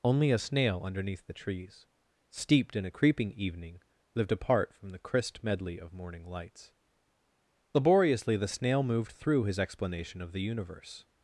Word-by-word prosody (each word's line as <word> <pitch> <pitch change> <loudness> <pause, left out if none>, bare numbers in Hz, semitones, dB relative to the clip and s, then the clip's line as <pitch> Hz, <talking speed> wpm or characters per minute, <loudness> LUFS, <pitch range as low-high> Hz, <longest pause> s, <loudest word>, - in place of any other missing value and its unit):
Only 135 +4 +5
a 120 - +4
snail 115 -5 +1
underneath 95 -1 -6
the - - -11
trees, 95 0 -9 0.4
steeped 140 -7 +2
in 100 - -2
a 90 - -7
creeping 125 -4 +3
evening, 85 -2 -8 0.3
lived - - -1
apart - - +2
from 100 - -16
the 95 - -13
crisp 120 -1 -2
medley 95 -5 -3
of 85 +2 -16
morning 85 -2 -13
lights. 90 -1 -13 1.0
Laboriously, 145 - +5
the 105 -1 -1
snail 130 +8 +1
moved 115 -3 -1
through 145 -6 +1
his 100 -1 -2
explanation 90 -2 -5
of 85 -1 -11
the 95 - -4
universe. 105 -3 -7
100 Hz, 160 wpm, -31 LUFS, 90-125 Hz, 1.0 s, Only